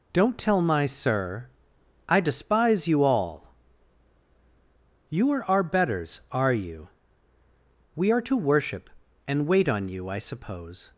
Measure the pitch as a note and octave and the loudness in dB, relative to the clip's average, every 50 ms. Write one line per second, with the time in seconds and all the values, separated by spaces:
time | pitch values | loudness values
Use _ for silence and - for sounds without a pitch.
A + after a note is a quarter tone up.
0 | _ _ - F3 G3 B3+ B3 - - G#3+ G#3 F#3 E3+ E3 D#3 D3 C#3+ C3+ - - | _ _ 2 2 2 2 0 -2 0 2 2 2 4 2 2 2 2 0 -2 -2
1 | - C3 A2 G2+ F#2+ F2+ F#2 A2+ B2 - _ _ _ _ _ _ _ _ _ _ | 0 0 0 0 -2 -4 -8 -10 -12 -14 _ _ _ _ _ _ _ _ _ _
2 | _ - E3 G3 F3 D#3 C3 - - _ G#3 A3 A#3 A#3 A3 F#3 D3 E3+ D#3 C#3+ | _ 0 0 2 2 0 -4 -4 -2 _ 0 2 4 2 2 2 2 0 2 4
3 | C#3+ C#3 B2+ A2 F#2 E2+ D#2 D#2 - - _ _ _ _ _ _ _ _ _ _ | 4 4 4 2 0 -4 -8 -14 -20 -20 _ _ _ _ _ _ _ _ _ _
4 | _ _ _ _ _ _ _ _ _ _ _ _ _ _ _ _ _ _ _ _ | _ _ _ _ _ _ _ _ _ _ _ _ _ _ _ _ _ _ _ _
5 | _ _ D3+ E3+ A#3 C#4 C#4+ C4+ - - F#3+ G3 F#3 D#3 - F#3 F3+ C#3+ G#2+ F2+ | _ _ -2 0 0 2 0 -2 0 0 0 0 2 0 0 0 2 2 0 -4
6 | E2 - - - - _ - B2+ C3+ C3 B2+ A2 F#2+ E2+ D#2+ D#2 D#2 - _ _ | -4 -8 -12 -14 -14 _ -4 0 2 2 2 0 -2 -6 -10 -12 -16 -20 _ _
7 | _ _ _ _ _ _ _ _ _ _ _ _ _ _ _ _ _ _ _ D3+ | _ _ _ _ _ _ _ _ _ _ _ _ _ _ _ _ _ _ _ -2
8 | F#3 G#3 A3+ B3 A#3 - C4+ B3 E3 C#3 D3 D3+ - - - F2+ _ - - - | 0 2 2 2 2 0 -2 0 2 2 2 2 2 -2 -10 -10 _ -18 -20 -20
9 | _ _ _ _ _ - C#3 D3 D3 D3+ F#3 F#3+ F#3+ D3+ A2+ G2+ G2 F#2 F#2 F#2 | _ _ _ _ _ -2 -2 -2 2 2 2 2 4 2 0 -2 -4 -6 -8 -8
10 | F#2 F#2 G2 G2+ - - B2+ A#2+ - - G2 F2 E2+ E2 F2+ - - - _ | -8 -6 -6 -6 -6 -8 -10 -10 -10 -12 -10 -10 -12 -12 -14 -14 -16 -16 _